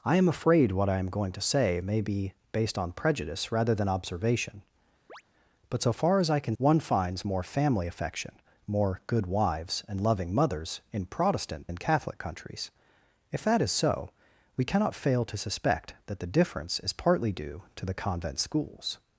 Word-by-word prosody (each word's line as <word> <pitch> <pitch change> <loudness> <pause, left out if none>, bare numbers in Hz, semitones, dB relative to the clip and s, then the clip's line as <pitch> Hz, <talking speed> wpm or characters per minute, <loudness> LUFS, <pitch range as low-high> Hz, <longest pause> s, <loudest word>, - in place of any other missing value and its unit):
I 160 - +3
am 185 0 +6
afraid 160 - +5
what 100 +1 +1
I 95 - +2
am 95 -1 -3
going 100 -1 -2
to 100 -3 -1
say 110 -7 +4
may 105 +5 -1
be 100 -2 -3 0.2
based 110 -2 0
on 90 -2 -3
prejudice 155 - -1
rather 115 0 +2
than 105 -1 -1
observation, 100 +3 -1 1.1
but - - 0
so 120 - +4
far 175 - +3
as 165 -3 +2
I 150 - +4
can 115 -5 -3
one 150 +5 +5
finds 95 - -1
more 95 -2 -1
family 125 - +1
affection, 85 - -6 0.3
more 105 -2 0
good 115 -5 0
wives 90 -3 0
and 100 -2 -5
loving 95 -4 +1
mothers 95 - 0
in 100 -5 -4
Protestant - - -1
in 85 0 -8
Catholic - - 0
countries; - - -8 0.6
if - - -4
that - - +4
is - - +3
so, - - +4 0.4
we 130 - 0
cannot 200 +8 +1
fail 125 -4 +1
to 105 - -8
suspect 100 0 -1
that 100 - -8
the 90 0 -8
difference 170 - +2
is 95 0 0
partly 120 - +2
due 75 -3 -10
to - - -8
the 95 - -3
convent 95 -5 -5
schools. - - -2
105 Hz, 180 wpm, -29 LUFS, 95-125 Hz, 1.1 s, am